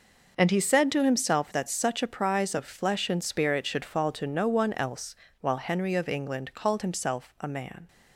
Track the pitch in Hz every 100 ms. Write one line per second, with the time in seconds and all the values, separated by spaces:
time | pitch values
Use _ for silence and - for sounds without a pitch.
0 | _ _ _ - 180 196 - 269 285 285
1 | 269 247 - 156 147 143 135 - 233 233
2 | 240 - 190 196 196 151 - - 185 202
3 | - 175 - - 151 143 - 143 - 160
4 | 156 - 143 151 220 226 220 - 131 120
5 | - - - _ 143 127 - 175 190 185
6 | 156 143 135 131 131 - 214 214 226 -
7 | 135 127 - _ 147 139 127 - 170 _
8 | _